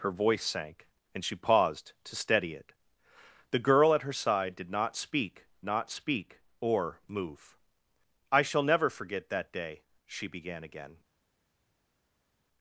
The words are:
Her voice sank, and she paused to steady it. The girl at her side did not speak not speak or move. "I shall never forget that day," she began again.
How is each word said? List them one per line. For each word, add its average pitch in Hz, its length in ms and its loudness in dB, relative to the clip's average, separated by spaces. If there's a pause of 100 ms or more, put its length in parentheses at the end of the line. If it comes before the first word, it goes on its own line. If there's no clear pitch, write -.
Her 98 100 0
voice 104 320 2
sank, 80 440 -8 (260)
and 95 100 -8
she - 120 -6
paused 92 580 2 (120)
to - 100 -12
steady 92 400 0
it. - 180 -18 (760)
The 127 80 0
girl 139 340 6
at 151 80 2
her 135 120 -6
side 95 420 0
did 90 160 -10
not 107 240 -2
speak - 500 -6 (200)
not 104 240 -2
speak - 500 -6 (200)
or 98 480 0
move. 90 480 -8 (760)
"I 139 120 4
shall 143 200 0
never 156 280 2
forget 95 380 -10
that 92 240 -4
day," 82 300 -8 (240)
she - 220 -10
began 82 340 -12
again. 76 360 -16 (1600)